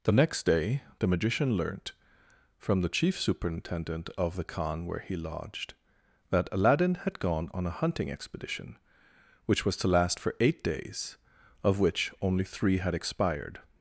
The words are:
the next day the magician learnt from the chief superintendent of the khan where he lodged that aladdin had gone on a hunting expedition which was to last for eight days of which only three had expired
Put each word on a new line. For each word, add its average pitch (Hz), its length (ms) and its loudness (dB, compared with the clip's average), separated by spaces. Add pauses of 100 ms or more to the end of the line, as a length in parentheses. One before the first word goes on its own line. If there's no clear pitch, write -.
the - 80 4
next 139 360 4
day 85 340 2 (160)
the - 80 0
magician 110 500 2
learnt 82 360 -4 (640)
from 95 240 2
the 87 80 0
chief 180 300 0
superintendent 82 960 -4
of 92 200 0
the 90 100 -4
khan 78 420 -4
where 82 180 -6
he 95 140 -6
lodged 80 560 -10 (560)
that 90 220 2
aladdin 147 440 4
had - 240 -6
gone 85 320 -2
on 90 140 -2
a 85 140 -4
hunting 165 320 -2
expedition - 680 -10 (680)
which - 180 2
was 95 120 2
to - 100 0
last 87 320 4
for - 200 -4
eight 135 220 2
days - 560 -6 (460)
of 98 160 4
which - 420 2
only 92 240 2
three 95 320 2
had 90 160 0
expired 82 680 -4 (200)